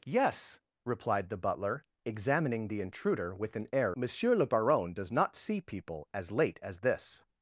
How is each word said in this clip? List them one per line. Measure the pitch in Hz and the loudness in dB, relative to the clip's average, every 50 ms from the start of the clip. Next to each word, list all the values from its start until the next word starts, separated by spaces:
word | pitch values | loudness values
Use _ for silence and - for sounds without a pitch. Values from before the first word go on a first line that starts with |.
| - | -8
"Yes," | - 170 247 269 151 - - - - - - _ _ _ _ _ | 0 2 4 4 4 2 -2 -8 -8 -10 -12 _ _ _ _ _
replied | 123 120 - - 120 104 101 95 90 | -4 -4 -2 2 2 2 2 2 -2
the | 110 | -6
butler, | 92 92 98 92 73 98 101 120 147 _ _ _ _ _ | 0 0 0 0 2 0 -2 -2 -4 _ _ _ _ _
examining | 120 110 110 98 135 139 170 165 131 117 113 110 101 | -6 -6 -2 0 2 2 4 2 2 0 -2 -2 -4
the | 107 104 | -4 -4
intruder | 95 92 - - - 202 190 110 87 87 95 | -4 -6 -8 -4 -2 0 0 0 -2 -4 -4
with | 95 107 107 - | -4 -6 -4 -4
an | 113 107 - | -6 -6 0
air | - 135 123 95 90 | 0 2 2 2 0
monsieur | 123 123 120 - - - 240 247 | 0 -2 -2 -2 0 4 4 4
le | 208 147 117 | 4 4 4
baron | 120 110 110 127 151 123 90 87 | 4 4 6 6 4 4 2 -2
does | 87 101 98 87 | -4 -6 -6 0
not | 110 143 190 - - | 2 2 2 2 -2
see | - - - 214 202 | -8 -4 -4 -4 -4
people | - - - 95 - - 82 76 73 _ - | -4 -6 -8 -8 -6 -8 -10 -10 -10 _ -8
as | 101 90 82 | -8 -6 -2
late | 101 127 156 104 80 - | 0 0 0 0 -2 -6
as | - 98 92 85 | -10 -10 -10 0
this." | - 127 110 - - - - - _ _ _ _ | 0 0 0 0 -4 -14 -14 -16 _ _ _ _